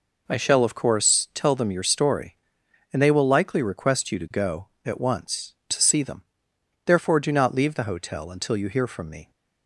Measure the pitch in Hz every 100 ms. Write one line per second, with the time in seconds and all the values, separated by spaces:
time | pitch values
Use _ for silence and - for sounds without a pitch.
0 | _ _ - 127 - 135 117 - 120 107
1 | - - - - 156 131 110 92 92 -
2 | 143 95 - _ _ _ _ _ _ 135
3 | 143 147 135 139 196 180 110 90 135 131
4 | - 98 85 101 98 80 98 _ - -
5 | 127 117 - - - _ _ - - 151
6 | 131 - _ _ _ _ _ _ - 175
7 | - 156 151 147 131 131 147 151 104 87
8 | - 78 80 92 - 107 98 131 123 -
9 | 82 78 - _ _ _